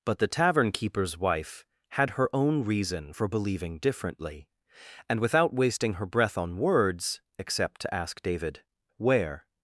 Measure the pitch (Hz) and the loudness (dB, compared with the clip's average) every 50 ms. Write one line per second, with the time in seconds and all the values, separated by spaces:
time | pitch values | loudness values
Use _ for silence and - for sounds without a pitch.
0 | _ - 104 - 107 98 - - 165 180 165 151 123 107 101 - 113 101 - 101 | _ -2 0 0 0 0 2 2 4 4 6 4 2 2 0 -2 -4 -2 0 0
1 | 95 87 80 85 92 92 85 80 80 - - - - _ _ _ _ _ - - | -2 -2 -2 0 0 0 2 0 -2 -10 -14 -18 -20 _ _ _ _ _ 0 0
2 | 139 131 - - 131 - - 135 139 147 156 147 120 104 107 104 98 87 92 82 | 0 0 2 0 0 0 2 2 2 2 2 2 0 0 0 0 0 -2 -4 -6
3 | 76 71 76 - 110 95 98 107 101 101 95 85 87 82 82 78 - 139 131 - | -6 -10 -4 -4 -2 -2 0 -2 0 -2 -2 -2 -4 -6 -8 0 0 -2 0 0
4 | - 90 - - 80 76 76 76 73 _ _ _ _ _ _ - - - - - | -6 -8 -6 -6 -8 -8 -8 -10 -18 _ _ _ _ _ _ -20 -20 -20 -20 -20
5 | - - 117 110 113 117 - 160 170 - - 127 131 123 - - - 113 98 87 | -6 -4 0 0 2 2 4 4 2 2 2 2 2 2 2 0 -2 -2 -2 -4
6 | 104 87 - 117 117 104 - 95 87 87 87 92 131 185 190 135 104 95 90 85 | -6 -2 2 2 2 2 2 -4 -4 -4 -2 -2 0 2 4 4 4 2 0 -2
7 | - - - - _ _ _ - 95 - - - 95 80 _ - - - - 92 | -6 -6 -6 -8 _ _ _ -12 -8 -6 -2 -2 -2 -2 _ -6 -6 -4 -2 -2
8 | 85 - - - - 95 87 82 85 78 71 - _ _ _ _ _ _ _ _ | -4 -6 -8 -6 -2 -2 -2 -2 -2 -6 -6 -8 _ _ _ _ _ _ _ _
9 | 107 123 131 117 87 76 71 73 _ _ _ _ | 2 4 4 4 2 0 -6 -10 _ _ _ _